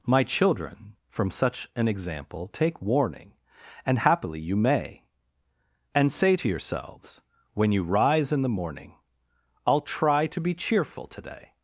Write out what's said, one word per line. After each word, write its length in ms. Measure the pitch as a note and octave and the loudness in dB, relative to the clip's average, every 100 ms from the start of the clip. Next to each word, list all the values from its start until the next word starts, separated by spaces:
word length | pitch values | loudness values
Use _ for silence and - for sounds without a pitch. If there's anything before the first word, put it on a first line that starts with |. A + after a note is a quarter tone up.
My 180 | - C3 | 2 2
children, 720 | B2+ - F#3+ - D2 - G2+ - _ | 2 2 2 2 -4 -12 -20 -20 _
from 200 | - F#2+ | -2 -2
such 400 | - B2+ - - | 0 -2 -2 -10
an 120 | - A2+ | -2 -2
example 600 | G2 F2 D2+ C#2+ E2 F2+ | 0 -4 -8 -8 -10 -10
take 340 | - E3 E3 | -2 -2 -2
warning, 520 | G2+ C3+ A2+ D2 - _ _ - - - | 0 0 0 -4 -18 _ _ -20 -20 -8
And 140 | - B2+ | -2 2
happily 400 | D3+ E3+ E2+ D#2+ | 4 2 0 -6
you 160 | D#2+ | -2
may; 480 | G2+ A#2 C3+ C#2+ - _ _ _ _ _ _ _ _ _ | 2 2 2 -2 -14 _ _ _ _ _ _ _ _ _
And 180 | C#3+ C#3+ | 2 2
say 240 | - F#3+ F#3 | 2 2 2
to 120 | G#2+ | 0
yourselves, 720 | E2 - D2 - - - - _ _ _ | -2 -4 -8 -8 -18 -20 -20 _ _ _
when 200 | - G#2+ | 0 2
you 100 | G2+ | 2
rise 480 | E2+ G2+ B2+ D#3+ C#3 | 2 2 4 2 2
in 100 | D3 | 0
the 140 | C3 G2+ | 0 -2
morning, 400 | E2+ C#2+ - - _ _ _ _ _ _ - | -4 -8 -16 -20 _ _ _ _ _ _ 0
"I'll 160 | C#3+ | 0
try 460 | - - D#3 D3 D#3 | 0 0 2 2 0
to 140 | - | -2
be 120 | E3+ | -4
cheerful 540 | E3+ - G#3+ D#3 - - | -4 0 0 0 -6 -12
today." 460 | - C#2+ C#2+ - _ | -12 -14 -14 -18 _